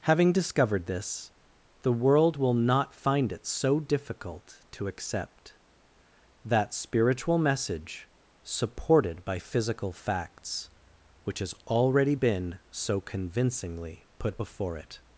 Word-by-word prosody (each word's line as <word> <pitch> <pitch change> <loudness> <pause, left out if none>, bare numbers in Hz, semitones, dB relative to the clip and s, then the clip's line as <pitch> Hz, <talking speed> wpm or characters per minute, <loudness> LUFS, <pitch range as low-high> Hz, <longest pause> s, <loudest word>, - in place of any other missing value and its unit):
Having 175 +2 +6
discovered 130 - +2
this, 95 +2 -5 0.5
the 130 - +3
world 145 +7 +5
will 130 -3 +3
not 125 +3 +3
find 135 -5 +1
it - - -10
so 140 +2 +2
difficult 145 -2 -5
to - - -6
accept - - -7 0.9
that 110 -3 +1
spiritual 125 +8 +2
message 135 - -1 0.4
supported 110 - +2
by 95 0 -3
physical 105 +1 -3
facts - - -5 0.5
which - - -5
has - - -4
already 130 +5 +4
been 95 -10 0
so 100 - -2
convincingly 95 -3 -4
put - - -4
before 90 -4 -6
it. 75 - -14
120 Hz, 115 wpm, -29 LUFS, 95-140 Hz, 0.9 s, Having